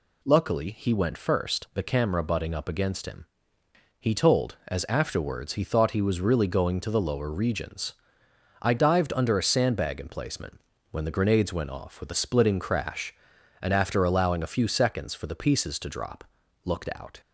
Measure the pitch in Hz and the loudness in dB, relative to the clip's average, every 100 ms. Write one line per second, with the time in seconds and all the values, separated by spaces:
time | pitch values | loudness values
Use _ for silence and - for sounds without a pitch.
0 | _ _ 135 156 - 80 82 113 - 107 | _ _ 4 4 4 -2 -2 -4 0 2
1 | 82 - - 135 - - - - - 127 | 0 -2 -2 -2 -2 -8 -4 -6 -2 0
2 | 110 87 82 82 80 80 80 82 98 92 | 2 0 0 0 0 -4 -4 -2 -2 -2
3 | - 50 - _ _ _ _ _ _ _ | -8 -14 -20 _ _ _ _ _ _ _
4 | 113 107 165 98 - - - 92 - 123 | -2 4 6 4 0 -10 -6 -4 0 -2
5 | 156 90 71 64 69 - 95 113 110 107 | 0 0 -2 -6 -6 -6 0 2 4 2
6 | 101 87 98 127 98 98 90 92 110 110 | 0 0 2 4 4 2 2 0 0 0
7 | 82 71 73 80 120 104 - - - - | 0 -2 -4 0 0 -2 -8 -8 -10 -10
8 | _ _ _ _ _ _ 117 120 151 175 | _ _ _ _ _ _ 0 4 4 4
9 | 151 131 120 98 - 131 127 104 76 69 | 2 0 2 2 2 2 2 0 -2 -4
10 | 71 - 60 - - - _ _ _ 80 | -8 -10 -10 -10 -14 -16 _ _ _ -4
11 | 78 98 98 110 98 87 71 67 - - | -2 -2 2 2 2 -2 -6 -8 -12 -14
12 | - - - 123 110 95 - 87 73 - | -8 -6 0 4 4 2 0 -2 -2 -8
13 | - _ _ _ _ _ 95 98 98 101 | -12 _ _ _ _ _ 0 2 2 2
14 | 90 92 92 87 80 - 113 - 120 - | 4 4 2 0 -2 -2 0 2 0 0
15 | 71 - 78 - 147 139 - 69 - - | -10 -10 -8 -2 0 0 0 -6 -8 -8
16 | 50 - - _ _ _ 92 85 - - | -8 -10 -20 _ _ _ -4 -4 -4 -10
17 | - - _ | -14 -20 _